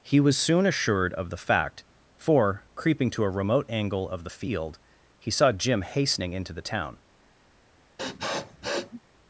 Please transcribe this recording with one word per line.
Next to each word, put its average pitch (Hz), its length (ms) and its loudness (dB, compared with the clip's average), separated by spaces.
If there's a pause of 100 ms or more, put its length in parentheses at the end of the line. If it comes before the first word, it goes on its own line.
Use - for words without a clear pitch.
He - 180 4
was 143 180 4
soon 175 280 2
assured 95 480 2
of 90 160 -6
the 87 80 -6
fact, 82 460 0 (340)
for, 107 460 2 (120)
creeping 143 360 0
to 113 120 -2
a 98 60 2
remote 98 400 0
angle 101 400 -2
of 90 140 -8
the 85 60 -12
field, 82 520 -6 (400)
he - 120 -6
saw 139 200 4
Jim 107 300 0
hastening 92 520 -2
into 92 200 -6
the 85 80 -8
town. 78 380 -6 (2250)